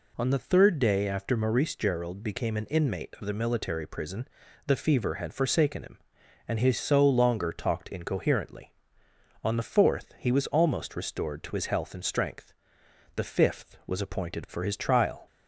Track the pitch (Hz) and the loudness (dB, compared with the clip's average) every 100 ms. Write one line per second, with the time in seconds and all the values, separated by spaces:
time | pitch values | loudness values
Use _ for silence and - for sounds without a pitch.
0 | _ - 123 135 _ 185 202 160 117 98 | _ -4 -2 -2 _ 6 6 6 2 2
1 | 101 98 - 117 110 120 160 - 104 85 | 0 -4 0 0 2 2 0 0 0 0
2 | 87 98 113 95 117 107 107 156 147 90 | -4 -6 -6 -4 -2 -2 -2 0 2 -2
3 | - - 101 104 117 120 - 82 78 - | -8 -8 -6 -2 -2 -2 -2 -4 -4 -6
4 | 78 98 131 _ - - - 135 - 135 | -6 -6 -10 _ -20 -14 -2 0 2 0
5 | 98 80 85 - 135 - 151 78 64 - | 0 -4 -8 -4 -2 2 0 -2 -12 -18
6 | _ _ _ _ - 113 127 117 - 143 | _ _ _ _ -6 2 2 2 2 4
7 | 143 123 123 113 85 - 95 85 - 90 | 6 6 4 2 -4 -2 -2 -2 -4 -10
8 | 85 95 - 120 - 55 - _ _ _ | -6 -2 0 0 -2 -14 -18 _ _ _
9 | _ _ _ _ 113 117 - - 160 73 | _ _ _ _ -2 -2 0 4 4 2
10 | - - 123 127 - 151 165 95 - 87 | -8 -4 0 0 2 2 2 0 -6 -8
11 | - - 80 73 - 98 - 98 80 92 | -6 -4 -4 -6 -6 -6 -2 -4 -4 -8
12 | - - 87 - - _ _ _ _ _ | -4 -2 -2 -6 -20 _ _ _ _ _
13 | _ - - - 123 - - - - 92 | _ -6 -4 2 2 2 -18 -18 -6 -4
14 | 101 - 87 85 78 - 98 - - 127 | -2 -4 -4 -6 -8 -4 -4 -4 2 2
15 | 87 - - _ | 2 -4 -18 _